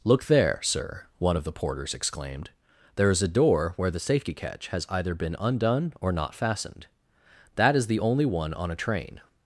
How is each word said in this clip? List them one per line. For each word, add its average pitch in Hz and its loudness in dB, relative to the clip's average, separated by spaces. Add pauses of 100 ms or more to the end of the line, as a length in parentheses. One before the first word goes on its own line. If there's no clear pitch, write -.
"Look 120 4
there, 135 4
sir," - -6 (140)
one 87 2
of 76 -2
the 78 -6
porters 67 -6
exclaimed; 69 -8 (460)
"there 101 6
is 92 2
a 98 2
door 87 2
where 92 0
the 85 -6
safety 135 -2
catch - -10
has 87 -4
either 90 -2
been 82 -2
undone 123 0
or 92 0
not 80 -2
fastened; - -6 (680)
that 127 4
is 123 2
the 110 2
only 123 2
one 82 0
on 87 -4
a 82 -4
train." - -4 (240)